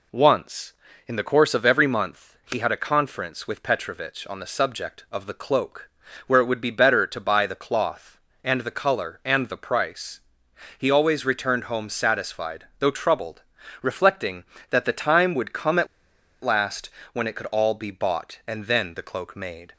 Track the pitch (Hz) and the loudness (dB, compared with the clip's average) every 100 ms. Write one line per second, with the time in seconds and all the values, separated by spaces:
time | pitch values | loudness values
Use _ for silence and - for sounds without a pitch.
0 | _ 117 147 107 - - - _ _ - | _ 4 6 6 0 -12 -14 _ _ -20
1 | - 120 - 143 151 123 120 127 143 117 | -8 -6 2 4 4 4 4 4 2 2
2 | 92 - - _ _ 120 117 107 - 147 | -2 -6 -20 _ _ -4 -2 -2 0 0
3 | 143 - 87 - - 107 - 113 - 87 | 0 -6 -10 -10 -8 -8 -2 -2 -2 -10
4 | 82 - - 95 90 - 135 113 87 - | -12 -12 -12 -10 -8 -2 -2 -2 -10 -10
5 | - 104 95 - - 135 101 - - _ | -10 -8 -8 -12 -2 0 0 -12 -20 _
6 | - - - 131 123 123 120 110 131 120 | -20 -20 2 4 4 0 -4 4 6 6
7 | - 117 101 104 101 92 - 117 90 78 | 0 -2 0 2 2 -6 -2 0 0 -4
8 | - _ _ _ 131 131 117 - 143 120 | -20 _ _ _ -4 -4 -4 -4 0 0
9 | 82 - 131 135 123 92 - 120 85 - | -4 -10 -2 -2 -2 -8 -2 -2 -2 -6
10 | - - _ _ _ _ - - 131 143 | -14 -14 _ _ _ _ -20 -4 4 4
11 | 156 151 131 127 131 123 110 113 104 - | 4 2 0 0 0 -2 -2 -6 -4 -2
12 | 117 104 92 - 82 80 - _ 139 - | 0 0 -4 -8 -10 -10 -18 _ -2 2
13 | - 156 85 - _ _ - - 131 - | 2 2 0 -14 _ _ -20 -6 -6 4
14 | 190 185 104 90 - - - 127 - - | 4 4 -6 -6 -16 -20 -2 0 0 -2
15 | 147 165 185 147 110 - 151 175 - _ | 2 4 4 0 -4 -4 0 0 -2 _
16 | _ _ _ _ 127 107 101 - - - | _ _ _ _ 0 0 0 -6 -14 -20
17 | - 123 113 - - 107 110 107 104 98 | -10 -4 -4 -6 -4 2 2 0 -8 -2
18 | 101 82 - - - 110 104 120 92 82 | -2 -2 -6 -16 -10 -10 -2 -2 -2 -10
19 | - 95 87 98 92 82 85 | -10 -10 -10 -10 -12 -12 -18